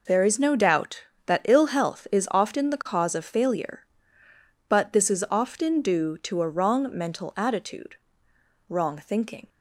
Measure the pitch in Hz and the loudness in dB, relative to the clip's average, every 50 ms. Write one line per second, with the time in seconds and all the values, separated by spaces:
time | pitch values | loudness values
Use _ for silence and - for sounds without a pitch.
0 | _ - 185 185 190 214 214 240 285 294 294 226 208 175 156 151 - - - - | _ 2 2 4 4 2 2 2 2 2 2 4 4 4 4 2 0 -6 -12 -18
1 | - _ _ _ _ - 180 - - - 233 294 311 285 254 285 170 139 - - | -18 _ _ _ _ -2 -2 0 4 6 6 6 6 4 2 0 0 0 -2 -6
2 | - - - 196 190 - - 190 208 214 - 285 277 285 262 - - - - 175 | -6 -2 -2 -2 0 2 2 0 0 0 -2 -4 -2 -2 -4 -6 -6 -4 -2 -2
3 | 170 170 - 165 165 - - 226 247 262 233 - - - - - _ _ _ _ | -2 0 -2 -6 -8 -4 -2 -2 0 0 -2 -4 -6 -10 -12 -18 _ _ _ _
4 | _ _ _ _ - - - _ _ _ _ _ _ _ 208 208 - - - 214 | _ _ _ _ -20 -20 -20 _ _ _ _ _ _ _ 2 2 2 2 2 2
5 | 202 - 202 180 202 - 196 214 247 - - - 330 320 330 311 269 196 180 165 | 2 2 0 -2 -2 -2 -2 -2 -2 -2 -4 -4 -2 0 0 0 0 0 0 0
6 | 160 156 156 - - - 196 175 165 165 151 170 185 202 240 269 277 254 - 175 | 0 -2 -6 -8 -8 -6 -4 -2 -2 -2 -2 0 0 2 2 0 -2 -4 -6 -6
7 | 170 165 165 - 180 - - 196 208 254 226 180 - - - - - - - _ | -6 -6 -8 -8 -12 -10 -6 -4 -2 -2 -2 -4 -6 -10 -14 -14 -16 -18 -20 _
8 | _ _ _ _ _ _ _ _ _ _ _ _ _ _ 165 180 170 151 151 147 | _ _ _ _ _ _ _ _ _ _ _ _ _ _ -2 -2 -2 -2 -4 -8
9 | - - 202 214 226 220 - - - _ _ _ | -8 -4 -4 -4 -4 -4 -8 -16 -18 _ _ _